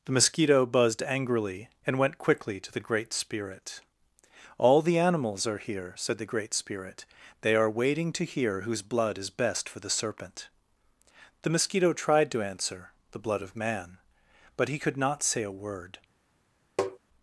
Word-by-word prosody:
The - - -7
mosquito 135 +2 +6
buzzed 120 -2 +3
angrily 120 -6 -2 0.2
and 135 -2 0
went 135 +5 +2
quickly 115 - 0
to - - -12
the - - -4
Great 110 0 -3
Spirit. 100 -3 -5 0.8
"All 135 +6 +7
the 170 +1 +3
animals 145 - +2
are 105 -3 -3
here," 95 -5 -8
said - - -3
the - - -7
Great - - -3
Spirit. 95 -1 -5 0.4
"They 110 - +3
are 110 0 +5
waiting 140 +9 0
to 175 - -2
hear 120 - -2
whose 110 +1 -3
blood 105 -1 -1
is 95 0 -5
best 95 - -1
for - - -13
the - - -6
serpent." - - -3 0.9
The 165 - 0
mosquito 175 +1 +3
tried 155 -1 +3
to - - -1
answer, 95 -2 -5 0.2
"The - - -11
blood 100 -2 -3
of 95 +1 -15
man," 105 -5 -5 0.6
but 125 -1 +1
he 150 +2 -3
could 150 -1 -2
not 135 +2 0
say 115 - +3
a 100 - -7
word. 95 -2 -11
115 Hz, 165 wpm, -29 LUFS, 100-140 Hz, 0.9 s, All